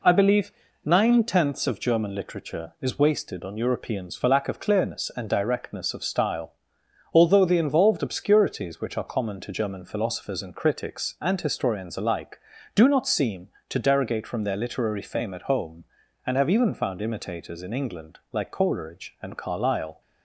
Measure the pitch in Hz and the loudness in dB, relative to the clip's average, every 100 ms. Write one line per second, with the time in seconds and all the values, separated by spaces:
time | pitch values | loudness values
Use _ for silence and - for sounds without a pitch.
0 | 185 175 196 208 190 _ _ _ 139 180 | 6 6 6 4 0 _ _ _ 2 4
1 | 226 240 226 185 143 139 - 107 - 113 | 6 4 4 2 2 0 -4 -2 0 0
2 | 104 98 - 104 - 87 82 _ 131 110 | 0 -4 -6 -10 -8 -8 -8 _ -6 2
3 | 151 147 - 90 95 107 120 123 - 101 | 2 2 -6 -8 -8 -2 -2 -2 -2 -6
4 | 90 - 127 135 135 - - 202 117 87 | -6 -2 2 2 2 -6 2 2 2 -4
5 | - - 107 107 104 123 - 98 - 98 | -8 -8 -2 0 0 -2 -4 -8 -8 -8
6 | - - 110 82 82 _ _ _ _ _ | -4 -2 0 -2 -8 _ _ _ _ _
7 | _ 165 170 196 180 175 156 151 208 180 | _ 6 8 6 6 2 2 4 4 2
8 | 180 - - 208 185 - 90 - - - | -4 -4 4 6 6 0 -8 -6 -6 -4
9 | - - 113 95 - 95 104 95 87 104 | -2 -2 -2 -6 -8 -4 -2 -4 -8 -4
10 | 110 - - 92 95 - 160 - 82 - | -2 -4 -6 -8 -8 -2 -2 -2 -8 -8
11 | - - 160 190 - - 127 104 90 - | -10 -6 -4 -2 -4 -2 -2 -2 -6 -4
12 | 107 95 82 - _ - - - 262 277 | -2 -2 -4 -18 _ -20 -4 4 4 4
13 | - - 123 95 92 _ _ 131 139 139 | 0 0 0 -2 -12 _ _ -2 2 2
14 | 120 113 - 117 101 98 120 - 113 104 | 2 -2 -2 -4 -2 -2 -4 -2 -2 -2
15 | - - 110 92 - 131 82 82 - _ | -4 -4 -4 -6 -2 -2 -2 -12 -20 _
16 | _ _ - 127 139 220 233 - 104 92 | _ _ -2 0 2 2 2 0 -4 -2
17 | 110 110 - 87 - 85 92 127 131 87 | -4 -4 -6 -8 -8 -10 -6 -4 -4 -6
18 | 80 - _ 110 101 - 190 107 80 87 | -12 -20 _ -6 -6 -2 0 0 -6 -12
19 | - _ 98 - - 90 127 110 80 - | -16 _ -10 -8 -6 -2 0 -2 -4 -10
20 | _ _ | _ _